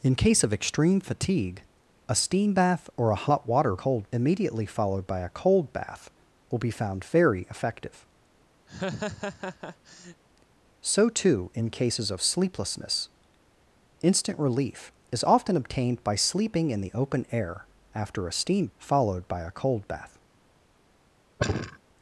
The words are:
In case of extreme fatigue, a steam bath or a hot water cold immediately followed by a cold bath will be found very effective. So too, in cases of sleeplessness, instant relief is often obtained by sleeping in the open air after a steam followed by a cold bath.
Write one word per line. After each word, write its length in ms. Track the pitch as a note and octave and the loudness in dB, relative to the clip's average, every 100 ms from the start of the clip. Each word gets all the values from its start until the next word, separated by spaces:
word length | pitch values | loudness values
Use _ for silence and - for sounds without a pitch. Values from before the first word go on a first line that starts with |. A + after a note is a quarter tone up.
In 120 | C3 | 2
case 280 | B2+ A3 A3+ | 4 4 4
of 80 | A2 | 2
extreme 480 | G#2 - - D#3+ F#3+ | 0 -2 2 4 4
fatigue, 640 | - - - F#3 F#2 F#2 - _ _ _ - | 0 -6 -2 0 -2 -6 -18 _ _ _ -2
a 60 | |
steam 400 | A2 - F#3 G#3 | 0 2 2 2
bath 340 | F#3+ F3+ F3 - - | 4 4 2 -4 0
or 140 | A#2 | 2
a 100 | G2 | 2
hot 260 | - D3 A2+ | 2 2 4
water 280 | B2 C#3+ | 2 2
cold 340 | F#2 C3+ B2 G2+ | 0 0 0 -2
immediately 540 | A#2+ B2+ G3 F3+ A2+ G#2 | 0 2 2 0 -2 -4
followed 380 | - G#2 G2 | -2 0 -2
by 140 | F2+ F#2 | -4 -6
a 100 | F2+ | -6
cold 440 | - F#3 G3 C3+ | 0 4 4 2
bath 380 | F#2 - - - _ _ _ _ | -8 -10 -14 -20 _ _ _ _
will 120 | A#2+ | -4
be 100 | A#2+ | -4
found 340 | - G#2+ F#2+ | -2 -4 -4
very 400 | - E3 E3+ F#2+ - | 0 4 4 2 -6
effective. 560 | - A#2+ - - - _ _ _ _ _ _ _ - F#3 D3 G#3 - G3+ - F#3+ - E3+ - - - F3 - _ _ _ _ _ _ | -6 -6 -6 -16 -18 _ _ _ _ _ _ _ -8 -8 -6 -8 -8 -12 -10 -12 -12 -16 -16 -20 -20 -20 -20 _ _ _ _ _ _
So 300 | - - A3+ | -2 2 2
too, 400 | A3+ F#3+ A2 F2+ - | 2 2 2 -2 -4
in 160 | A2+ | -6
cases 400 | - B2 - G#2+ | -2 -2 0 -4
of 100 | F#2+ | -2
sleeplessness, 880 | - - F#3 - F#2+ - - - - _ _ _ _ _ _ _ _ _ | -2 0 -2 -2 -6 -8 -6 -6 -6 _ _ _ _ _ _ _ _ _
instant 340 | - G3 - F#3 | 2 2 -2 -2
relief 540 | C#3+ A#2+ C3 - - _ _ | 0 0 -2 -6 -20 _ _
is 120 | A#2+ | -2
often 320 | - A#3+ - F3 | 4 4 4 0
obtained 480 | A#2+ - B2 A#2+ | 0 -2 0 0
by 100 | - | -2
sleeping 560 | G#2 - F3+ A3 E3+ E3 | 0 0 0 0 0 0
in 120 | G#2 | -2
the 100 | F#2+ | -4
open 320 | A2+ C3+ C3 - | -4 -2 -2 -2
air 340 | A#2+ F#2+ - - _ _ G#2+ | -4 -4 -8 -16 _ _ -6
after 320 | G#2 - F2 | -6 -4 -4
a 40 | |
steam 360 | - - G3 C#3+ _ | -4 -2 0 -2 _
followed 500 | - C#3+ A2+ F#2 - | 0 2 2 0 -4
by 140 | F2 | -6
a 100 | F2 | -6
cold 340 | - C3+ A#2 - | -2 -2 -2 -4
bath. 300 | D#2 - - _ _ _ _ _ _ _ _ _ _ _ _ - - - - _ _ | -12 -12 -20 _ _ _ _ _ _ _ _ _ _ _ _ -2 0 -6 -16 _ _